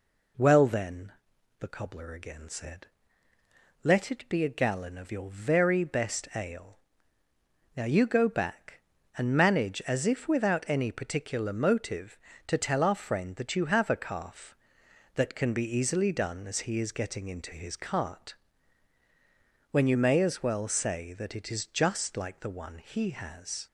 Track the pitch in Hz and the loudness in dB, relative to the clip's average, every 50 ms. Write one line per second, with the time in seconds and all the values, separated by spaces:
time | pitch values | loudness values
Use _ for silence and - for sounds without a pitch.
0 | _ _ _ _ _ _ _ 127 120 143 147 147 143 120 107 107 95 87 87 87 | _ _ _ _ _ _ _ 4 8 8 10 10 8 8 4 -2 -2 -4 -8 -10
1 | 92 98 - _ _ _ _ _ _ _ _ _ - - - - 104 95 - 82 | -12 -14 -18 _ _ _ _ _ _ _ _ _ -12 -12 -8 -10 -10 -10 -10 -12
2 | 82 82 82 85 87 85 78 76 78 78 - - - 80 82 90 - _ _ _ | -12 -12 -12 -12 -12 -14 -14 -14 -14 -14 -12 -12 -12 -12 -14 -14 -20 _ _ _
3 | _ _ _ _ _ _ _ _ _ _ _ _ _ _ _ _ _ 147 180 196 | _ _ _ _ _ _ _ _ _ _ _ _ _ _ _ _ _ 2 2 2
4 | - - 254 - - _ - 170 160 143 127 - 131 113 98 92 90 87 87 90 | 2 -6 -10 -10 -6 _ -2 0 0 -2 2 2 2 2 2 -2 -8 -10 -12 -12
5 | 92 - 107 98 92 98 98 101 104 131 156 175 180 180 180 180 175 156 - 123 | -10 -8 -8 -8 -8 -10 -12 -6 0 2 4 6 6 6 4 2 0 0 0 -2
6 | 113 104 - - - - - 113 98 87 85 87 90 98 101 _ _ _ _ _ | -2 -2 -4 -8 -8 -6 -6 -6 -6 -6 -10 -12 -14 -18 -20 _ _ _ _ _
7 | _ _ _ _ _ _ _ _ _ _ _ _ _ _ _ 131 117 117 139 196 | _ _ _ _ _ _ _ _ _ _ _ _ _ _ _ -4 -2 2 4 4
8 | 247 226 - 233 233 226 - 120 92 87 - - _ - - - _ _ _ _ | 4 4 4 4 4 4 2 0 -2 -2 -4 -12 _ -20 -20 -20 _ _ _ _
9 | _ _ _ - 123 123 131 151 170 196 202 156 113 98 98 - - - 127 131 | _ _ _ -2 0 2 4 6 6 6 6 4 0 0 -4 -8 -4 -2 -2 0
10 | 143 214 262 - - - 311 262 220 202 180 160 - - 151 135 127 113 - - | 2 0 0 0 0 0 0 2 2 2 0 0 0 0 0 0 0 -2 -4 -6
11 | 127 - - 147 - - - 117 110 104 101 107 135 180 233 226 - - 104 85 | -8 -4 -4 -4 -4 -2 -4 -2 -2 -2 -2 0 2 2 2 2 0 -6 -8 -8
12 | 92 104 - _ _ - - - _ - - 156 - - 139 135 156 190 202 - | -8 -12 -20 _ _ -20 -20 -20 _ -2 -2 -2 0 0 2 2 2 2 2 0
13 | - - 117 95 90 90 92 - 123 - - 185 170 147 196 233 214 - 127 - | -2 -2 -2 -2 -2 -6 -8 -8 -8 -4 -2 -2 0 2 2 2 2 2 -2 -2
14 | - - 101 85 85 87 - - - - - _ _ _ _ _ _ _ - - | -2 -8 -6 -8 -8 -10 -16 -18 -20 -20 -20 _ _ _ _ _ _ _ -20 -20
15 | _ _ _ - 127 - - - 135 123 110 117 117 113 120 120 131 127 165 180 | _ _ _ -2 -2 -2 0 -2 0 0 2 0 -2 0 0 0 0 2 2 2
16 | 196 202 170 - 104 87 87 92 101 98 98 - - 117 113 113 113 107 - - | 2 2 2 0 -2 -2 -4 -8 -10 -6 -6 -6 -4 -2 -2 -2 -2 -2 -4 -4
17 | 113 - - 104 98 95 90 87 - - - 80 87 87 - - - - - 180 | -6 -4 -6 -8 -8 -8 -8 -10 -10 -12 -12 -10 -10 -10 -10 -10 -8 -4 -2 -2
18 | 123 82 - - _ - - _ _ _ _ _ _ _ _ _ _ _ _ _ | -2 -4 -8 -14 _ -20 -20 _ _ _ _ _ _ _ _ _ _ _ _ _
19 | _ _ _ _ _ _ _ _ _ _ _ _ _ _ - 147 135 131 131 123 | _ _ _ _ _ _ _ _ _ _ _ _ _ _ 2 4 6 6 6 6
20 | 123 123 135 165 190 180 - - - 123 110 104 107 110 - - - 117 87 85 | 6 6 6 6 4 2 0 0 -2 -2 0 -2 -2 -2 -2 -2 0 -2 -4 -4
21 | 85 87 90 98 107 101 - 110 - - 113 110 - _ - - 151 180 196 - | -6 -12 -10 -10 -10 -8 -8 -10 -8 -6 -6 -6 -6 _ 0 2 2 2 2 -2
22 | - - - 107 92 92 - _ - 107 92 90 82 87 82 82 - - - 220 | -8 -6 -6 -6 -6 -6 -8 _ -10 -10 -8 -8 -10 -12 -12 -14 -18 -8 -4 -4
23 | 220 196 135 - 95 82 85 90 90 - - - - _ | -4 -4 -4 -8 -12 -12 -12 -14 -12 -10 -10 -10 -10 _